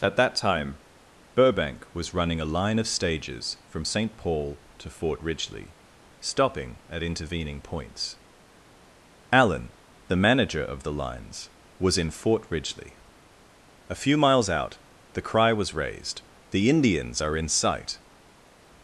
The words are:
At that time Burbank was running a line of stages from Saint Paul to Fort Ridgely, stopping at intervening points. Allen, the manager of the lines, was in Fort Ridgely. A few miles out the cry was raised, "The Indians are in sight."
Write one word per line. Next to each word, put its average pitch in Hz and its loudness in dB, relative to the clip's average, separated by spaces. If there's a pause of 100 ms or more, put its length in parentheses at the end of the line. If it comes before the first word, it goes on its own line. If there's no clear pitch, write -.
At 98 0
that 127 2
time 78 0 (560)
Burbank 95 4
was 85 -6
running 85 0
a 78 -2
line 101 0
of 110 -2
stages 71 -4 (100)
from 80 -8
Saint 107 -2
Paul 73 -4 (160)
to - -14
Fort 80 -4
Ridgely, 78 -8 (480)
stopping 71 -2 (120)
at 82 -6
intervening 82 -4
points. - -10 (1120)
Allen, 92 4 (360)
the 95 2
manager 98 4
of 69 -8
the 78 -4
lines, 60 -8 (280)
was 92 2
in 82 0
Fort 110 0
Ridgely. - -8 (960)
A 98 -4
few 143 2
miles 135 6
out 73 -2 (360)
the - -6
cry 113 4
was 104 0
raised, 64 -6 (300)
"The 101 4
Indians 80 2
are 78 0
in 80 -2
sight." 76 -2 (840)